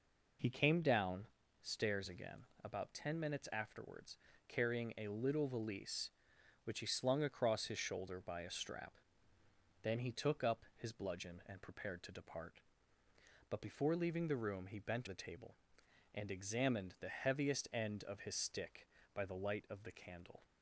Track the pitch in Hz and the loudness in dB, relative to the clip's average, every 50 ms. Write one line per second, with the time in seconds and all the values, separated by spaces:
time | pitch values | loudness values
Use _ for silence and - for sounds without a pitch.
0 | _ _ _ _ _ _ _ _ - 123 - - 143 147 160 175 160 143 120 107 | _ _ _ _ _ _ _ _ 0 0 4 6 6 8 8 8 6 6 8 8
1 | 98 92 92 92 107 - - _ _ _ _ _ - - - - 117 107 101 98 | 6 4 2 -2 -4 -10 -16 _ _ _ _ _ -8 -8 0 2 2 2 2 2
2 | 95 95 90 92 92 90 95 101 113 - - - - 107 - 101 95 - - - | -2 -4 -6 -8 -8 -8 -8 -10 -14 -20 -18 -12 -10 -6 -4 -4 -4 -4 -8 -6
3 | - 147 156 165 160 147 147 139 - - - 110 110 - - 113 110 - 50 - | -2 -2 0 0 0 0 -2 -2 -4 -4 -2 -2 -2 -4 -6 -10 -10 -10 -10 -12
4 | - - - _ - - - - _ - - - 120 117 120 117 117 117 - - | -12 -14 -16 _ -18 -20 -20 -20 _ -4 2 4 4 4 4 2 0 -2 -4 -4
5 | 107 104 101 110 120 135 147 151 147 135 127 117 110 110 101 98 98 - - - | -4 -2 -2 2 2 2 4 4 2 2 2 0 0 0 -2 -4 -4 -4 -4 -4
6 | - - _ _ _ - - - - - - _ _ - 110 - 117 107 - - | -4 -6 _ _ _ -20 -20 -20 -20 -20 -20 _ _ -4 -4 -2 0 0 0 2
7 | - 127 131 147 151 139 - - 127 113 110 - - - 110 - - - 98 95 | 4 4 4 6 4 0 2 4 4 4 4 4 0 -4 -2 -2 -2 -2 -2 -2
8 | 92 92 92 92 - - 87 87 87 85 - - - - - - - - - - | -2 -4 -6 -6 -4 -4 -4 -4 -4 -4 -4 -6 -6 -6 -6 -8 -8 -10 -12 -20
9 | _ _ _ - - - - - - - - - - - - - - 110 113 120 | _ _ _ -20 -20 -20 -20 -20 -20 -20 -20 -20 -20 -20 -20 -4 0 0 0 2
10 | 123 131 117 - - 143 151 - - 117 113 - - - - - - 113 - - | 0 -2 -4 2 2 2 2 4 4 2 2 2 -2 -20 -12 -8 -8 -8 -6 -4
11 | 104 92 87 90 - 90 85 87 - - 98 101 - - - - - 104 90 90 | -2 -2 -2 -2 -6 -8 -10 -12 -12 -12 -12 -12 -12 -12 -10 -6 -4 -4 -4 -6
12 | - - 92 92 90 - - 85 82 87 _ - _ _ _ _ _ _ _ _ | -10 -10 -12 -12 -12 -8 -8 -8 -8 -8 _ -20 _ _ _ _ _ _ _ _
13 | _ _ _ - - - - - - _ 98 - - 104 - - 139 151 165 180 | _ _ _ -20 -20 -20 -20 -20 -4 _ -2 -2 -2 -8 -2 2 4 4 4 4
14 | 170 170 160 170 170 160 147 123 113 104 98 92 92 95 107 101 - - 110 120 | 2 2 2 0 2 2 2 2 2 0 0 -2 -4 -6 -6 -4 -2 0 0 0
15 | 127 98 92 - - - 85 - - - - _ _ _ - - - - - - | 0 -4 -8 -6 -6 -8 -8 -8 -10 -14 -16 _ _ _ -20 -20 -20 -20 -20 -20
16 | - _ - 104 104 98 98 92 95 98 110 120 135 135 120 104 95 92 - _ | -20 _ -6 -6 -2 -2 -4 -4 -2 -2 2 4 4 4 4 2 -2 -4 -8 _
17 | - 95 - - - 131 135 143 143 139 139 - - - - 117 110 107 104 101 | -8 -8 -6 0 2 2 2 4 2 2 2 0 -2 -2 0 0 0 0 0 -4
18 | - - 101 - - 104 - - - - - 101 87 - _ - - _ _ - | -4 -6 -8 -6 -6 -4 -2 -2 -2 -2 -2 -4 -6 -6 _ -20 -20 _ _ -20
19 | - _ _ 101 101 95 95 92 95 101 104 104 - - 107 101 101 95 - - | -20 _ _ -2 -2 -2 -2 -2 0 0 0 -2 -2 -6 -10 -8 -8 -12 -12 -10
20 | - - 90 87 87 - - - - _ _ _ | -14 -12 -12 -12 -12 -14 -16 -18 -20 _ _ _